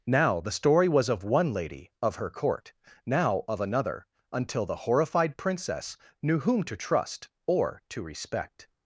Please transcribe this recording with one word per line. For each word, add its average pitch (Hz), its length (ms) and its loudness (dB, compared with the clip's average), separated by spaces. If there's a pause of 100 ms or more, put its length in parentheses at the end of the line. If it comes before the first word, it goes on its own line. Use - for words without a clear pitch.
Now 123 340 2
the - 100 -6
story 165 380 4
was 131 200 4
of 104 140 0
one 131 300 2
lady 80 380 -6 (100)
of 110 140 0
her 101 160 -6
Court, - 420 -4 (320)
now 123 420 0
of 104 140 -4
another, 101 460 -2 (240)
until 120 340 -2
the 87 100 -4
horrified 151 640 0
Princess - 580 -4 (280)
knew 156 160 2
whom 208 240 2
to - 120 -6
trust - 540 -2 (160)
or 156 440 0
to - 120 -8
respect. - 680 -8 (180)